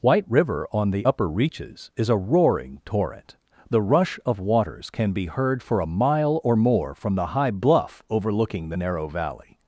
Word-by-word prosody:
White 210 -1 +4
River 170 - +1
on 105 -2 0
the 100 +4 -2
upper 135 -6 +2
reaches 120 - -4
is 115 0 0
a 110 - +4
roaring 95 - +2
torrent; - - -4 0.3
the 115 - +4
rush 170 - +2
of 120 -5 0
waters 110 +3 -1
can 105 -4 -1
be 95 -1 -3
heard 130 +8 -2
for 110 -4 0
a 85 - -2
mile 150 - +2
or 120 -1 +3
more 120 +2 +2
from 100 -3 -3
the 90 -2 -1
high 135 -2 0
bluff 95 -3 +2
overlooking 110 -5 -1
the 85 - -7
narrow 90 -3 -3
valley. 85 +2 -8
110 Hz, 185 wpm, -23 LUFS, 95-125 Hz, 0.3 s, White